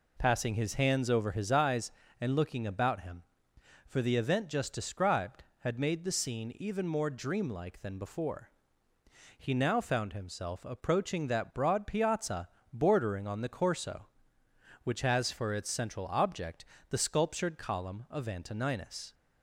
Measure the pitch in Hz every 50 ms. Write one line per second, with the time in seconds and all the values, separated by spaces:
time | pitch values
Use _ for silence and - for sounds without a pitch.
0 | _ _ _ - - 127 120 - - 120 107 110 113 101 - - 135 135 135 135
1 | 127 117 123 113 104 104 80 110 101 98 131 147 151 139 127 120 - - - -
2 | - - - _ 120 123 135 151 156 147 - 123 113 104 92 101 123 127 120 95
3 | 82 90 87 87 - _ _ _ _ _ _ - _ - - - _ - - 135
4 | 117 120 123 120 110 123 175 220 220 151 - 143 131 - - - - - - -
5 | 185 202 175 117 90 95 - - - _ _ _ - 123 120 117 139 151 170 165
6 | 170 185 165 - - 135 117 113 110 117 - - 170 208 196 190 185 170 156 151
7 | 151 151 139 117 - 131 175 214 196 135 104 87 90 92 - - - 101 98 95
8 | 101 - - - 160 139 - - - - _ _ _ _ _ _ _ _ _ _
9 | _ _ _ - - - - _ - 139 131 123 131 156 214 240 - - 139 117
10 | 107 98 95 104 92 90 - - 92 87 90 - - - 123 - - - 165 190
11 | - - - 170 151 123 120 113 98 - _ 127 131 160 190 208 208 - - 214
12 | 220 220 220 - - - 101 87 92 - _ _ _ _ - 117 143 185 214 190
13 | 120 107 101 98 101 104 101 107 117 123 - - 185 185 165 - - 98 92 -
14 | - _ _ _ _ _ _ _ _ _ _ _ _ - - - _ 127 120 -
15 | - 131 123 127 123 - - - 120 107 104 104 101 - - - 120 107 - 101
16 | 95 90 90 123 185 196 170 - 87 82 - _ - - - - - _ - 123
17 | - - - 156 160 165 - - 185 175 160 - - - 104 90 92 92 95 107
18 | 127 - - 147 127 110 98 87 85 - 110 107 123 143 135 98 - - - -
19 | - - _ _ _ _ _ _